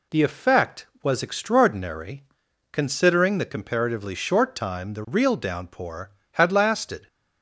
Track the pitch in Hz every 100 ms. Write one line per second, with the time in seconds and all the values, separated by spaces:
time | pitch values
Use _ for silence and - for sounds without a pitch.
0 | _ 156 147 - - 262 131 - - _
1 | 143 123 - - - 240 240 104 90 80
2 | 85 139 _ _ _ _ _ - 139 -
3 | 180 175 185 202 120 110 - 117 117 113
4 | 101 92 - 190 247 - 101 90 98 104
5 | 107 170 269 208 104 87 90 - 87 82
6 | 92 _ _ - 175 196 208 214 - 85
7 | _ _ _ _